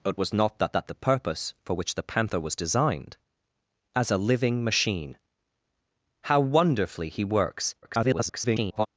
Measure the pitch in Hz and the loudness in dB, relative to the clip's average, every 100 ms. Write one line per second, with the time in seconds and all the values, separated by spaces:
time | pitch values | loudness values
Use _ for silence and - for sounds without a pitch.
0 | 98 95 95 104 107 _ 87 98 - - | -2 -2 0 2 0 _ 0 0 -4 -4
1 | - 131 - 78 - _ - 87 85 - | 0 0 0 -6 -8 _ -6 -4 -2 -6
2 | - 113 110 92 80 - 85 107 151 78 | -4 -2 0 -2 -4 -4 -2 0 0 -2
3 | - - _ _ _ _ _ _ _ 123 | -8 -20 _ _ _ _ _ _ _ -2
4 | 120 98 104 127 123 120 117 - - 92 | 0 0 2 2 2 0 0 0 0 -2
5 | 71 - _ _ _ _ _ _ _ _ | -6 -14 _ _ _ _ _ _ _ _
6 | _ _ - 143 135 151 175 113 90 - | _ _ 0 2 4 4 4 2 0 -2
7 | 82 - 101 107 92 - - - - 117 | -6 -4 0 2 2 -2 -8 -8 -4 0
8 | 120 - - - 120 113 101 - 107 | 2 2 -2 -4 0 0 -2 -2 -4